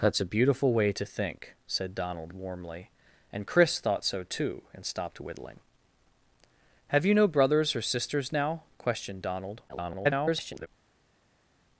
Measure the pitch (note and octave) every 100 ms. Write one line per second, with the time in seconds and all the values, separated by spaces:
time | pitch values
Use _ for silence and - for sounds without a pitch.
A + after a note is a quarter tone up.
0 | - - F2+ G#2+ C3 C3+ C3+ A#2 G#2 G2
1 | G2+ - F#2+ - - - - - F#2 F#2+
2 | F2+ F2 E2 F2+ F#2 F2+ F2 E2 F#2 _
3 | _ _ _ G#2+ G2+ F3 E3 - A2 G2
4 | - G2 F#2 - C#3 - - - F#2 -
5 | F2 - D#2 - B1+ - _ _ _ _
6 | _ _ _ _ _ _ _ _ _ C#3+
7 | F3 G#3 G#3 D3 C3+ D3+ D3+ A#2+ - B2
8 | - D3 C3 C#3+ D3 E3 _ _ - A2
9 | - F#2+ F#2 F#2 F#2+ A2+ _ - F2 F2
10 | G#2 C#3 D#3 E3 - - - _ _ _
11 | _ _ _ _ _ _ _